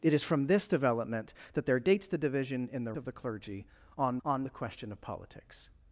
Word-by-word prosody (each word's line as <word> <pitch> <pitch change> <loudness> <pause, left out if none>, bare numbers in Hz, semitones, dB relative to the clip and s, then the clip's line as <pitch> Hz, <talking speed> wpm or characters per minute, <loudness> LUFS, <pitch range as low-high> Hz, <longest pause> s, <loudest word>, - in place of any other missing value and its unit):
It 160 - +5
is 150 -1 +5
from 140 -3 +2
this 200 +1 +5
development 115 - +1 0.2
that 150 - -1
there 130 -2 +4
dates 195 - +4
the 180 - -1
division 135 -4 -1
in 130 -3 -4
the 115 -1 -5
of - - -6
the 130 - -7
clergy 105 -5 -8 0.3
on 130 -2 +2
on 135 -2 +1
the 135 - -5
question 115 -5 -8
of 100 - -14
politics.' - - -12
130 Hz, 215 wpm, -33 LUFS, 120-150 Hz, 0.3 s, It